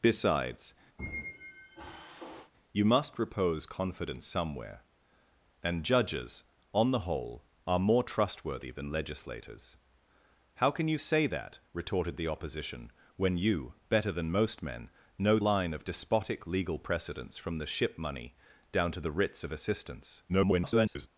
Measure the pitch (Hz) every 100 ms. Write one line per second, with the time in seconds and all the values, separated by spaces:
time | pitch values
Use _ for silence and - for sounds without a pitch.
0 | 117 104 104 76 64 - - - - -
1 | 1077 1077 1077 1077 1077 1077 1077 1077 - -
2 | - - - - - _ _ 101 104 127
3 | 147 - 113 - 90 80 - - 92 -
4 | 85 64 - 95 82 67 53 50 _ _
5 | _ _ _ _ _ _ 85 85 78 127
6 | 101 73 60 - - _ _ 101 120 127
7 | 87 71 60 60 _ _ - 90 98 120
8 | 120 - 104 - 80 65 64 65 71 78
9 | 73 73 69 57 - 55 - - _ _
10 | _ _ _ _ _ - 131 143 160 156
11 | - 156 143 73 50 - _ 85 - 95
12 | 85 71 80 78 80 76 76 62 57 _
13 | - - 92 90 104 87 64 - _ 110
14 | 101 82 82 95 110 - 76 60 57 _
15 | _ - 101 110 104 101 87 78 - 87
16 | - 110 - - 85 95 90 76 - 82
17 | - - 62 - 90 82 73 - 117 -
18 | 78 67 60 _ - - _ 95 85 82
19 | 78 76 95 - 73 78 - 101 - 62
20 | - - _ 92 98 90 85 113 110 -
21 | -